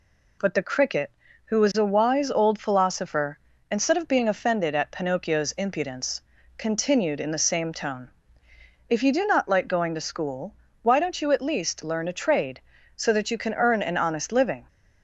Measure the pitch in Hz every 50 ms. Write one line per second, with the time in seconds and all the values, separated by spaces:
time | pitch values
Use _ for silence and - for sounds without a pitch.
0 | _ _ _ _ _ _ _ _ - 196 - 196 185 - - - 285 269 - 151
1 | 143 - _ _ _ - - _ _ - 220 220 214 208 190 214 214 202 196 208
2 | 226 240 262 285 285 262 - - 214 214 214 - - 220 202 190 185 185 - -
3 | 185 - - 151 147 143 147 _ _ _ _ _ _ _ 208 208 - - 330 349
4 | 330 - 269 254 240 220 202 - - 240 233 214 175 151 143 147 143 - - -
5 | 185 180 180 180 - 170 156 151 151 139 - - 196 196 180 165 147 139 127 127
6 | - - - - _ _ _ _ _ - - - - 220 214 214 - - 285 254
7 | 190 156 147 139 139 151 160 151 - - 180 170 165 165 160 - - 147 135 127
8 | 123 - _ _ _ _ - _ _ _ - - - - _ _ _ _ 240 214
9 | 262 277 254 330 415 427 381 294 - - 196 185 - - 185 175 170 165 165 160
10 | - - - - 156 143 131 127 151 208 - - _ _ _ _ - 226 254 294
11 | 339 370 349 - 311 294 285 - 254 285 311 214 165 - - - - 156 165 165
12 | 165 175 175 - - 320 294 214 156 131 131 - _ - _ - - - - -
13 | - 240 214 214 208 - 233 214 - 226 - - - 240 233 208 - - 175 175
14 | - 165 156 151 - - 214 247 269 208 139 123 120 _ _ _ _ _ _ _